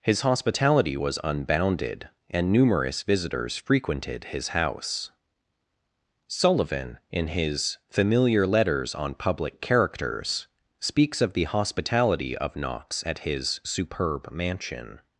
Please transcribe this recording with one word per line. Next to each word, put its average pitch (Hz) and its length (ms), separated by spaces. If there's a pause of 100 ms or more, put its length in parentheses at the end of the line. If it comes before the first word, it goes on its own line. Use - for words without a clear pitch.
His 107 180
hospitality 127 760
was 71 300
unbounded, 76 800 (220)
and 90 240
numerous 101 500
visitors 80 540
frequented 73 680
his - 240
house. - 640 (1120)
Sullivan, 73 760 (120)
in 82 160
his 78 500 (120)
"Familiar 110 580
Letters 90 480
on 71 180
Public 82 460
Characters," 80 880 (320)
speaks - 400
of 104 140
the 87 100
hospitality 92 920
of 71 180
Knox 64 500
at 80 140
his 71 440
superb 80 680
mansion. 69 680 (200)